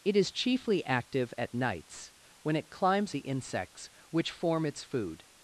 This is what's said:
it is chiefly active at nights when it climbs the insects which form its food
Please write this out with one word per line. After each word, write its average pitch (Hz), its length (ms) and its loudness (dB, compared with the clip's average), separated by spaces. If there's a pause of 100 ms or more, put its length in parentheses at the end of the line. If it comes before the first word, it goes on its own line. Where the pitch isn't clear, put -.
it 202 120 2
is 196 160 6
chiefly 247 540 0
active 127 520 0
at 120 160 -4
nights 117 580 -4 (300)
when 156 140 0
it - 160 -4
climbs 196 420 2
the 143 80 -4
insects - 720 -6 (200)
which 160 220 0
form 165 340 0
its - 180 -4
food 95 400 -4 (200)